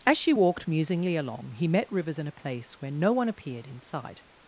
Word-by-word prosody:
As 280 +4 +8
she 325 0 +5
walked 185 - +4
musingly 170 +2 +1
along, 130 -4 -6
he 170 +9 -1
met 190 +8 +2
Rivers 165 -5 -2
in 155 - -4
a - - -6
place 125 -5 -8
where 135 -1 -7
no 170 +9 +3
one 245 0 +3
appeared 135 - -7
in 125 -2 -15
sight. - - -9
165 Hz, 230 wpm, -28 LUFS, 140-190 Hz, -, As